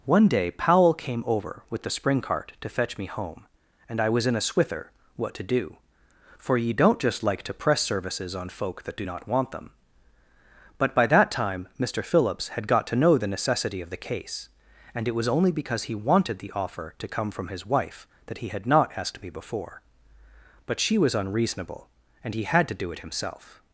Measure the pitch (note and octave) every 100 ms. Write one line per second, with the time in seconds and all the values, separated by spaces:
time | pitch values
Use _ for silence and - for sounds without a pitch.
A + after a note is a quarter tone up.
0 | B2+ F3+ G#3+ A2+ F2 - - F3+ F3 D#3+
1 | - A#2+ B2 A2 F#2+ - _ A2+ G#2+ -
2 | C#3 C#3 - E2 - - G#2+ - A#2+ -
3 | F#2+ - F2+ D#2 - _ _ _ - A2+
4 | A2 A#2 A#2 A#2 - - D#3 D#2+ - _
5 | _ - G#2+ - F#2 B2 E2 - _ _
6 | _ _ _ - - B2+ A#2 A2+ F3+ -
7 | B2 - G#2+ F#2+ - - D3+ C#3+ - G2+
8 | F2+ - F#2 F#2 F2+ - G2 - - -
9 | F#2+ F2 - B2+ C3 E2 - _ _ _
10 | _ _ _ _ _ - - _ C3+ -
11 | A#2 E3 - - G#2 F#2 F#2 - B2 -
12 | - E3+ A2+ F2+ - - G#2+ A#2+ - A#2+
13 | D#3+ C#3+ G#2 G2 - A#2+ G#2+ F#2+ E2+ F2+
14 | - A2+ - - - _ _ - - A#2+
15 | A2+ A2+ A#2 C3+ F#3 D3+ - A#2 - G#2+
16 | A2 F#3 F3+ F#2+ G2+ G2+ F#2+ - D#2+ -
17 | G#2 - G#2+ - F2 F#2 G2 C3 F2 -
18 | - _ - A2 G#2+ G2+ G#2 D#3 C3 -
19 | F#2 - F#2+ D#2 - A2 E2+ - _ _
20 | _ - - - - _ - B2+ - G#3+
21 | C#3+ A2+ G2 G#2+ A#2 - F2 - - _
22 | _ _ A#2+ A2 G#2 E3 D#3+ F#2+ F2+ D#2+
23 | E2 - F#2 - - - _